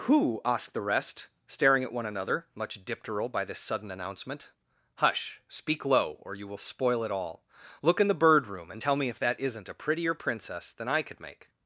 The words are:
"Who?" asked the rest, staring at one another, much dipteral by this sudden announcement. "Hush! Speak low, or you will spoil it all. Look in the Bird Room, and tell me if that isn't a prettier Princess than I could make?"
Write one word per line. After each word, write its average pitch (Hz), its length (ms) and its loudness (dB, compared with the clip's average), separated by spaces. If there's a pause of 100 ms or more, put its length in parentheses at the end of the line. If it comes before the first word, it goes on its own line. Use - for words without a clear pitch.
"Who?" 165 380 4
asked 120 300 0
the 117 80 -2
rest, 104 460 -2 (200)
staring 135 360 4
at 127 100 -6
one 117 140 -2
another, 104 480 -2
much 107 300 -8
dipteral 113 440 -4
by 104 160 -2
this 95 140 -8
sudden 104 320 -6
announcement. 98 580 -8 (460)
"Hush! - 520 0
Speak - 380 -4
low, 104 360 2
or 98 120 -10
you 101 140 -10
will 101 100 -8
spoil 123 460 0
it 107 80 -2
all. 90 340 -4 (360)
Look 170 180 4
in 202 80 6
the 196 60 4
Bird 151 340 6
Room, 90 240 -10
and 110 100 -10
tell 143 160 2
me 139 140 0
if 117 80 -6
that 123 220 0
isn't 113 300 -4
a - 120 -12
prettier 165 320 0
Princess 107 580 -6
than - 160 -8
I 147 140 2
could - 180 -12
make?" - 300 -16 (160)